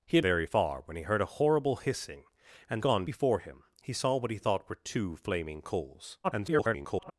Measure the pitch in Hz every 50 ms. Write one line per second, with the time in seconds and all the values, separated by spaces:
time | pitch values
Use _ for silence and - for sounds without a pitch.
0 | _ - - 165 147 92 90 85 80 - - 110 87 76 69 65 - - 80 85
1 | 80 90 107 104 98 - - - 147 151 156 151 135 143 127 - - 139 127 -
2 | - - 76 71 - _ _ _ _ - - - - _ 117 110 110 139 117 98
3 | 92 156 - - 143 131 113 87 - 80 67 67 _ _ _ _ _ - 120 -
4 | - 131 131 135 120 110 110 98 - 110 98 95 - - - _ _ - - 127
5 | 104 90 80 - _ - 92 87 80 78 78 76 - - - 90 73 67 - -
6 | - - - _ - 190 - 104 101 - 160 147 - 113 110 69 71 - - 92
7 | - - _